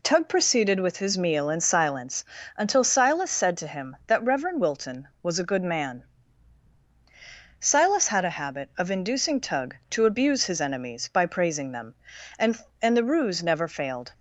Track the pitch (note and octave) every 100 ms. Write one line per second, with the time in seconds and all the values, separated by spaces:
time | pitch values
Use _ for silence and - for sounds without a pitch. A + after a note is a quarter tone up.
0 | - D#4+ D#4+ F#4 - B3 G3+ F#3+ F#3 -
1 | G3 F#3+ F3 D3+ D3 D#3+ - F3 D#3 C3+
2 | B2+ - - - - - G#3 C4+ B3+ C#4
3 | B3+ E4 F#4 - F#3 F3 D3+ C#3+ C3 -
4 | - A3 A#3 C4+ E4+ E4+ E3+ C#3+ C#3 B2+
5 | C#3 _ F3 E3 F3+ G3 F3+ E3 C#3 B2
6 | - _ _ _ _ _ _ _ _ _
7 | _ - - - - _ - C#4+ F4 G4+
8 | - G3+ F3+ D#3 C#3+ C3+ C3+ - F3+ F#3+
9 | F#3 C4 - C#4+ - D3+ B2+ - _ -
10 | A3 G#3+ C#4 C#4 - E3 C#3+ C3+ B2+ A#2
11 | - F#3 F3 - F3 D3+ C3+ A#2+ A2+ _
12 | - - - - A3+ A3+ - _ A#3 A#3
13 | A#3 E4 A#3 F3 E3+ D#3 E3 - C#3 B2
14 | B2 -